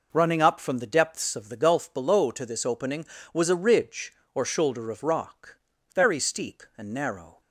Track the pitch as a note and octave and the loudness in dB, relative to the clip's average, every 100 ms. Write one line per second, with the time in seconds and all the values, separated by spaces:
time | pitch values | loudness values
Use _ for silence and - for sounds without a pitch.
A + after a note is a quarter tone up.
0 | _ D3+ E3 E3 D#3 - - B2+ A#2 D#3+ | _ 0 2 4 4 2 -6 -6 0 2
1 | D#3+ - - B2 G#2 A#2 D#3 E3+ - C3+ | 2 -2 -8 -8 -12 0 2 2 -2 -6
2 | C3 G3+ C3+ - A#2+ A#2 B2+ A#2 C3 D3 | 2 2 2 -4 -8 -4 -4 -4 -4 -6
3 | - - - D#3+ E3+ F3+ G#3 G3 - - | -10 -20 -8 -2 0 2 4 4 2 -12
4 | - _ _ C3+ B2 - D3+ A#2+ A2+ G#2+ | -14 _ _ -6 -4 0 0 -2 -8 -4
5 | D3 D#3+ - _ - _ _ _ _ - | -2 -2 -4 _ -20 _ _ _ _ 2
6 | A#3+ D3+ - - A2 _ - - G#2 B2 | 2 2 -4 -6 -10 _ -20 -14 -10 -4
7 | C#3+ F#2+ E2 _ _ | -4 -6 -14 _ _